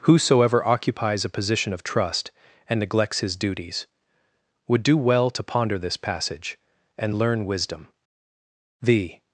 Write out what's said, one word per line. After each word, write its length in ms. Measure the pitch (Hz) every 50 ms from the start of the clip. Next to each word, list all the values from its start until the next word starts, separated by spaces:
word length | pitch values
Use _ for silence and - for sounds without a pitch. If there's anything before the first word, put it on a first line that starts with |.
| -
Whosoever 600 | - 165 160 - - 139 123 120 117 120 120 -
occupies 580 | 113 120 120 - 127 117 - 117 107 107 101 -
a 60 | 101
position 440 | - - 101 98 110 107 - 110 95
of 100 | 87 _
trust, 480 | - - 117 95 85 - - - - _ _ _ _ _ _ _
and 120 | - 120 110
neglects 400 | 107 95 - 110 107 - - -
his 180 | 117 98 90
duties, 480 | 92 104 101 92 90 85 87 - - - _ _ _ _ _ _ _ _ _ _ _ _ _ _ _ _
would 140 | - 120 117
do 160 | 107 139 151
well 320 | 160 127 123 123 123 123 127
to 140 | - - 104
ponder 340 | - - 120 117 107 104
this 180 | 95 87 87 -
passage, 640 | - - 107 92 82 - - 80 76 85 - - _ _ _ _ _ _ _ _
and 180 | - 110 107 107
learn 300 | 104 113 117 117 113 104
wisdom. 440 | 92 101 92 82 - 82 80 78 _ _ _ _ _ _ _ _ _ _ _ _ _ _ _ _ _ _ _
The 380 | - 117 120 107 95 85 - _ _ _